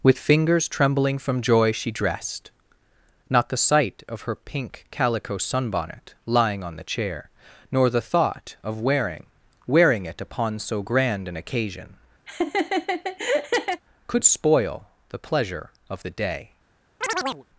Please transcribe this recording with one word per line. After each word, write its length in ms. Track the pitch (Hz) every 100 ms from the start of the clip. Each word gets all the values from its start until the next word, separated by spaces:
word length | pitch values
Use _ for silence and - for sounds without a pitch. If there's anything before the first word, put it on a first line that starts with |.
With 140 | 135 -
fingers 500 | - 151 160 170 -
trembling 520 | - 139 139 139 135
from 240 | - 127
joy 300 | 120 113 113
she 180 | 110 120
dressed. 580 | 110 98 82 - - - _ _ _ _ _ _ _ _
Not 200 | 127 -
the 140 | 123
sight 380 | - 151 110 - -
of 120 | 117
her 140 | -
pink 520 | 110 - 139 117 - _
calico 480 | - 127 113 - 98
sunbonnet 800 | - 131 123 90 82 - - _
lying 380 | - 120 110 101
on 120 | 87
the 80 | 80
chair, 460 | - - 104 78 - _ - - _
nor 160 | 131 127
the 140 | 117
thought 540 | - 175 135 - - -
of 180 | 107 110
wearing 460 | 120 139 104 80 - _ _ _ -
wearing 380 | 151 165 113
it 140 | 87 -
upon 380 | 92 - 113 107
so 240 | - 107
grand 460 | 101 123 131 101 90
an 100 | 85
occasion, 580 | - 123 110 87 - - _ _ - - 349 403 - 381 370 349 381 381 427 587 587 480 - 349 _ _ -
could 160 | -
spoil 640 | - - 151 147 92 - - _ _
the 80 | -
pleasure 500 | - 151 104 85 - _ _
of 120 | 98
the 80 | 113
day. 440 | 95 101 76 64 _ _ _ _ _ 466 330 269 151 -